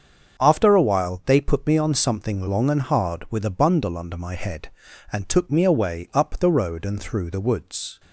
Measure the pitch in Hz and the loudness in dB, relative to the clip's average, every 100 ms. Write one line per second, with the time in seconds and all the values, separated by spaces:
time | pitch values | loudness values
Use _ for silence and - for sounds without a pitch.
0 | _ _ _ _ 135 156 214 202 123 98 | _ _ _ _ 2 4 4 6 4 2
1 | 90 90 - 139 143 143 - 156 156 135 | 0 -4 2 2 4 0 2 0 0 0
2 | - 110 - 101 95 98 135 147 131 135 | -2 -2 -4 -4 -2 0 0 0 0 0
3 | 90 85 - 113 101 92 156 175 101 85 | 0 -6 -6 -4 -4 0 2 2 0 -6
4 | 87 87 87 90 104 80 - - - - | -8 -10 -8 -6 -6 -6 -12 -18 -20 -20
5 | - 104 98 180 180 151 185 143 95 85 | -10 -8 0 0 2 0 2 2 0 -4
6 | 87 135 156 - 180 156 90 82 98 101 | -4 -2 -2 0 2 2 0 -4 -6 -6
7 | - 110 87 95 107 95 - - - - | -4 -6 -4 -4 -2 -4 -6 -14 -14 -16
8 | _ | _